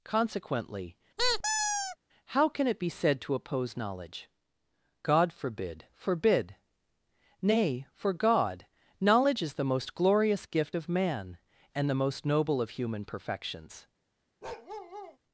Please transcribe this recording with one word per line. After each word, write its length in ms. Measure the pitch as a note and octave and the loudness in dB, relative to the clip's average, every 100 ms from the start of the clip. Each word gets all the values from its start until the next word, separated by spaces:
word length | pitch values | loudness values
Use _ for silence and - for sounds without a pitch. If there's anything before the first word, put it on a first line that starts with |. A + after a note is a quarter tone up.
Consequently, 920 | - A3 A3+ G3 - B2 G2+ G2+ F2+ - _ - B4 A#4+ G#5+ A5 G#5 G#5 G5 F5+ _ _ - | 0 0 0 -4 -4 -4 -4 -8 -10 -14 _ 0 2 2 0 -2 -2 -4 -6 -12 _ _ -6
how 220 | B3+ D#4 | 0 0
can 180 | - C4+ | 2 -2
it 140 | G3+ | 0
be 80 | F3 | -4
said 320 | - D#3 C3+ | 0 0 0
to 120 | - | -2
oppose 420 | C3 - C3+ B2 - | -4 -2 -4 -4 -4
knowledge? 520 | G#2+ F#2 F2 - - _ _ _ _ _ _ _ | -6 -8 -12 -14 -18 _ _ _ _ _ _ _
God 300 | - D3+ F3 | 2 2 2
forbid 540 | - C3 G#2 F#2 E2 - | -2 -8 -4 -6 -8 -16
forbid! 640 | _ - E3+ A3 D#3+ F2+ - _ _ _ _ _ _ _ _ | _ -4 2 4 4 0 -14 _ _ _ _ _ _ _ _
Nay, 460 | F#3+ A3 F3+ B2+ C3+ | 2 4 2 0 -6
for 200 | _ G3 | _ -4
God, 540 | F3 A3 A3+ G#2+ F#2 - _ _ _ | 2 2 4 2 -4 -14 _ _ _
knowledge 420 | G3 A3+ C#4 C4+ | 4 6 4 2
is 120 | D#3+ | -4
the 100 | - | -2
most 300 | C#3 C3 - | 0 0 -2
glorious 500 | - F3+ G#3 G#3+ G3+ | 2 4 4 4 0
gift 320 | - D#3+ D3+ | -2 -2 0
of 140 | E3+ D#3+ | -4 -2
man, 500 | F3+ F#3 B2 F#2 F2+ _ _ _ | 0 0 -2 -6 -14 _ _ _
and 140 | C#3+ C#3+ | -2 0
the 60 | |
most 300 | C3+ C3+ - | 2 0 0
noble 360 | D3 D3+ D3+ C3+ | 0 2 2 0
of 100 | A2+ | 0
human 320 | - A#2+ G#2+ | -2 -4 -4
perfections. 840 | G2+ G2+ - G2 - E2+ D#2+ - - _ _ _ _ _ - A4+ B3 G#4+ F4 G4 F4+ C#4+ _ | -6 -8 -6 -6 -6 -12 -14 -20 -20 _ _ _ _ _ -12 -12 -12 -12 -12 -14 -14 -18 _